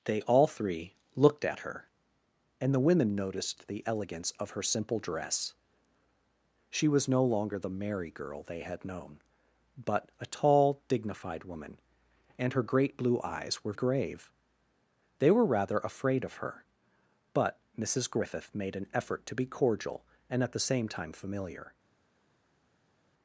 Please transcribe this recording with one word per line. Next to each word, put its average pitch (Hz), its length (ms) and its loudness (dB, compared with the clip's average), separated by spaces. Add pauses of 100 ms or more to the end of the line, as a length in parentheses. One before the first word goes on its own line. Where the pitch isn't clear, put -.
They 107 180 0
all 131 240 6
three 90 480 -6 (200)
looked 143 300 6
at - 140 -2
her, - 280 -12 (720)
and 131 140 0
the 131 60 2
women 135 340 4
noticed 95 540 -4
the 104 180 -8
elegance 92 540 -4
of 104 120 -6
her 101 120 -6
simple 113 340 -2
dress. - 560 -6 (1160)
She - 160 2
was 143 200 4
no 131 160 4
longer 104 360 0
the 92 100 -4
merry 95 400 -4
girl 73 320 -10
they 85 200 -8
had 87 240 -10
known, 78 340 -10 (580)
but 107 320 -2 (100)
a 120 60 -6
tall, 143 600 6
dignified 101 560 -2
woman, 82 360 -12 (600)
and 127 140 0
her 127 100 2
great 131 340 2
blue 120 260 0
eyes 78 400 -6
were 104 100 -4
grave. 123 640 -4 (840)
They 147 120 8
were 233 140 6
rather 104 320 2
afraid 131 480 -2
of - 120 -10
her; - 280 -10 (680)
but 120 260 2 (200)
Missus 113 300 -2
Griffith - 460 -4
made 98 220 -4
an 98 160 -6
effort - 360 -4
to 110 80 -8
be 127 100 -2
cordial 110 600 0 (240)
and 127 140 0
at 120 80 -2
the 110 80 -6
same 120 300 0
time 80 240 -8
familiar. 98 600 -8 (1500)